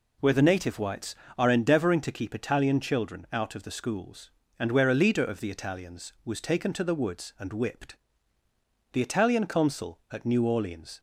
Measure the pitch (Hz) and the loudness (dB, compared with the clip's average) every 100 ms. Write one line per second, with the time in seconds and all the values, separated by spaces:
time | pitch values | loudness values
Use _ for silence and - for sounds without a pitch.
0 | _ _ 139 131 151 190 127 113 101 98 | _ _ 2 6 6 4 0 -4 -6 -6
1 | - - - - 123 120 113 151 170 170 | -12 -14 -14 2 4 4 6 4 4 2
2 | 160 - 110 107 - 143 139 135 - 135 | -2 -6 -8 -6 -2 2 4 2 0 -2
3 | 104 90 87 120 110 107 101 - 127 104 | -2 -8 -6 -4 -4 -8 -12 -8 -6 -6
4 | 90 - - _ _ _ 117 131 131 127 | -8 -18 -20 _ _ _ 0 4 4 4
5 | 208 202 107 95 104 92 101 92 90 87 | 4 2 -2 -4 -8 -6 -8 -8 -12 -16
6 | - _ - 107 - 170 196 170 175 160 | -18 _ -8 -8 -2 -2 -2 -4 -4 -2
7 | 110 87 - - 95 107 117 - - - | -2 -4 -14 -12 -8 -4 -4 -4 -20 -20
8 | _ _ _ _ _ _ _ _ _ 127 | _ _ _ _ _ _ _ _ _ -4
9 | 120 175 233 233 190 165 151 - 87 85 | -2 2 2 2 0 2 0 0 -10 -12
10 | _ 110 120 120 117 117 101 82 80 - | _ -8 0 2 2 0 -2 -8 -16 -18